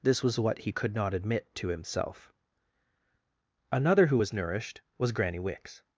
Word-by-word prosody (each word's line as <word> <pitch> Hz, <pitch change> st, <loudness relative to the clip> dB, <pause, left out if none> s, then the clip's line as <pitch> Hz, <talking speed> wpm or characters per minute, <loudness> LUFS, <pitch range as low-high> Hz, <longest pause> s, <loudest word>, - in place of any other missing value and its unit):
This 130 Hz, 0 st, +4 dB
was 120 Hz, -2 st, +2 dB
what 110 Hz, -1 st, +1 dB
he 105 Hz, -, -4 dB
could 105 Hz, -, -3 dB
not 100 Hz, -3 st, -1 dB
admit 105 Hz, +4 st, -2 dB
to 95 Hz, -, -4 dB
himself. 85 Hz, -2 st, -5 dB, 1.4 s
Another 175 Hz, +8 st, +6 dB
who 135 Hz, -4 st, +4 dB
was 110 Hz, -4 st, +2 dB
nourished 90 Hz, -5 st, -4 dB, 0.2 s
was 125 Hz, -1 st, +1 dB
Granny 90 Hz, -6 st, -1 dB
Wicks. 95 Hz, +1 st, -8 dB
110 Hz, 160 wpm, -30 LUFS, 95-125 Hz, 1.4 s, Another